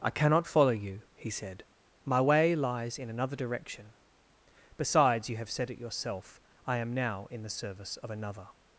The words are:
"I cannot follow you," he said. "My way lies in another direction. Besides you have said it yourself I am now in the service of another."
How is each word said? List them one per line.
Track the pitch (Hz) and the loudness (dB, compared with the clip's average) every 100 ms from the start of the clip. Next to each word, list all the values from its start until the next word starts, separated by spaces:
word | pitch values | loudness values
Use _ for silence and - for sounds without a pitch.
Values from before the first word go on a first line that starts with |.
"I | 113 | -2
cannot | - 151 156 165 | 2 4 4 4
follow | 160 135 | 6 6
you," | 110 101 98 - | 4 -4 -10 -14
he | - 113 | -10 -8
said. | - 98 92 - _ _ _ | -8 -10 -12 -18 _ _ _
"My | - 127 | 0 4
way | 131 151 165 | 6 6 6
lies | 165 131 123 120 127 | 4 0 -2 -6 -6
in | 120 | -8
another | 113 131 | -4 -4
direction. | 135 123 120 - - 107 _ _ _ _ _ _ _ _ | -2 -4 -4 -6 -16 -16 _ _ _ _ _ _ _ _
Besides | - 143 160 139 117 107 | -6 2 4 6 4 -2
you | 113 | -8
have | 113 | -6
said | - 123 | -4 -6
it | 117 | -6
yourself | 117 - 120 95 - - _ _ | -10 -8 -6 -6 -10 -20 _ _
I | - 123 | -4 -2
am | 117 | -2
now | 123 123 98 101 | -2 -2 -4 -8
in | 117 | -10
the | 107 | -8
service | - 107 95 95 - | -8 -8 -8 -12 -10
of | - | -8
another." | 107 107 101 90 _ _ | -6 -6 -8 -14 _ _